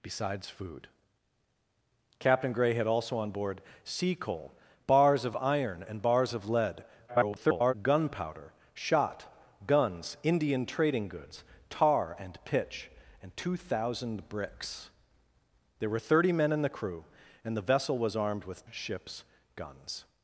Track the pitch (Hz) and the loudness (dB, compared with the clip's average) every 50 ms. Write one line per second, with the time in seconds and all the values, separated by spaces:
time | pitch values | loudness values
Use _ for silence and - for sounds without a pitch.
0 | - - - - 110 98 101 98 - - - - 98 90 78 64 - - _ _ | -12 -10 -8 -6 -4 -4 -4 -6 -8 -14 -12 -10 -10 -10 -10 -12 -16 -18 _ _
1 | _ _ _ _ _ _ _ _ _ _ _ _ _ _ _ _ _ _ _ _ | _ _ _ _ _ _ _ _ _ _ _ _ _ _ _ _ _ _ _ _
2 | _ _ _ _ - 131 131 127 - 131 113 117 123 120 117 117 110 110 113 117 | _ _ _ _ 4 4 4 4 4 -2 0 2 2 2 2 2 2 2 0 0
3 | 113 - 127 113 107 104 95 101 101 98 95 92 - - - - _ - - - | 0 -2 -4 -4 -4 -4 -4 -4 -4 -4 -4 -6 -12 -20 -20 -20 _ -10 -6 -2
4 | 180 180 180 - - 120 90 80 69 69 - - - _ _ _ _ - 131 135 | -2 -2 -2 -2 -4 -6 -6 -6 -8 -14 -18 -20 -20 _ _ _ _ 4 6 8
5 | 143 143 143 131 117 123 107 117 131 135 147 147 135 107 90 85 95 - 107 107 | 8 8 6 4 0 -2 -4 -2 0 0 0 0 0 -2 -4 -8 -10 -10 -8 -2
6 | 98 120 120 127 131 117 120 110 95 104 113 117 110 98 85 - - - - - | 2 4 4 4 2 2 -2 -6 -2 0 0 2 0 0 -4 -8 -16 -20 -20 -20
7 | - - 123 123 123 104 104 - - - 180 - 127 127 127 107 98 127 143 156 | -18 0 2 2 2 2 -2 0 2 2 2 4 2 2 2 0 2 2 2 4
8 | 160 147 - - 85 78 78 78 73 - _ _ _ _ _ - - - 165 151 | 2 -2 -4 -6 -8 -8 -8 -12 -16 -18 _ _ _ _ _ -12 0 2 4 4
9 | 131 - - - - - - - - - _ _ 104 95 143 147 135 104 90 85 | 4 2 -4 -12 -18 -20 -20 -20 -20 -20 _ _ 0 4 4 4 4 2 -2 -6
10 | 82 - - - - 151 175 170 151 147 139 127 123 - - - 160 151 135 117 | -10 -12 -12 -2 0 0 2 2 2 2 0 0 -2 -2 0 0 2 2 2 0
11 | 104 92 87 82 73 - - - - - - - - _ - - 160 151 147 120 | -4 -4 -8 -12 -14 -14 -18 -20 -20 -20 -20 -20 -18 _ 0 4 4 6 6 4
12 | 92 80 85 - 95 92 90 - - - 147 127 - - - - - - - - | 2 -2 -6 -10 -10 -12 -12 -14 -6 0 0 0 0 -2 -10 -14 -16 -16 -20 -20
13 | - - - - - 92 - - - 175 180 175 - - 127 110 113 123 117 - | -20 -20 -20 -18 -18 -16 -14 -6 -4 -4 -4 -4 -4 -4 -2 -2 0 -2 -4 -4
14 | 123 117 110 98 82 - 101 104 101 - - - - - - - - - _ _ | -6 -6 -6 -8 -8 -8 -6 -6 -6 -6 -8 -12 -12 -12 -12 -12 -16 -20 _ _
15 | _ _ _ _ _ _ _ _ _ _ _ _ _ _ _ _ 113 107 107 117 | _ _ _ _ _ _ _ _ _ _ _ _ _ _ _ _ -4 -2 -2 -4
16 | - - 156 160 170 185 170 165 151 151 156 151 147 135 - - 117 98 87 82 | 2 4 4 6 6 4 4 2 2 2 2 0 0 -2 -2 -4 -6 -6 -6 -8
17 | 82 - - - - - - _ _ 113 113 110 98 120 135 139 - - 135 123 | -12 -18 -20 -20 -20 -20 -20 _ _ -4 -4 -4 2 2 2 2 2 0 -2 0
18 | 117 107 98 110 104 104 104 104 92 95 90 - - - - - - - 104 90 | 0 0 0 0 -2 -2 -2 -4 -8 -10 -12 -12 -14 -14 -12 -12 -8 -6 -8 -8
19 | _ - - - - _ _ _ _ _ _ - 85 73 67 67 69 - - - | _ -12 -16 -16 -16 _ _ _ _ _ _ -12 -12 -12 -14 -16 -12 -12 -12 -12
20 | - _ _ _ | -12 _ _ _